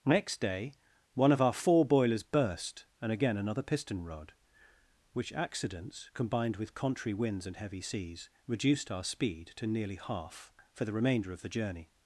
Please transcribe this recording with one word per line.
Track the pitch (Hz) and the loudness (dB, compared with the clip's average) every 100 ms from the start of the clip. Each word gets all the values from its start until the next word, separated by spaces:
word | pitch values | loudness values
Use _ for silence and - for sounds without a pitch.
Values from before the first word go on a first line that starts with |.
Next | 135 180 - - | 4 4 2 -4
day | 104 95 127 - _ _ _ | -2 -2 -6 -12 _ _ _
one | 127 135 | 4 6
of | 135 | 8
our | 127 | 6
four | - - 165 | 4 6 6
boilers | 147 139 123 113 | 8 6 6 2
burst, | - 151 117 85 - - - _ | 2 2 2 -2 -10 -14 -20 _
and | 113 | -4
again | 110 135 104 | 0 2 2
another | 104 107 | -2 -2
piston | - 147 - 98 | -2 -4 -2 -6
rod; | 85 78 78 _ _ _ - _ _ _ _ | -6 -10 -12 _ _ _ -20 _ _ _ _
which | 123 117 | -6 -4
accidents, | 151 170 - - 90 92 - - | -4 -4 -4 -6 -6 -10 -14 -14
combined | - 113 120 117 101 | -4 0 0 0 -2
with | 107 | -6
contrary | - 135 127 117 | -4 -4 -2 -4
winds | 101 117 98 | -2 -2 -2
and | 92 87 | -6 -10
heavy | 104 95 | -10 -8
seas, | - 107 87 85 - _ - | -6 -6 -6 -12 -18 _ -6
reduced | 120 135 143 - | 0 2 2 -2
our | 92 | -6
speed | 92 - 127 82 85 - | -6 -2 -2 -2 -14 -8
to | 110 | -2
nearly | 110 101 95 | -2 -2 -6
half | - 101 78 - - - _ | -6 -6 -8 -14 -20 -20 _
for | - | -6
the | 110 | -2
remainder | 107 123 123 95 | 2 2 2 -2
of | 90 | -8
the | 92 | -6
journey. | 113 107 87 82 _ | -4 -4 -6 -12 _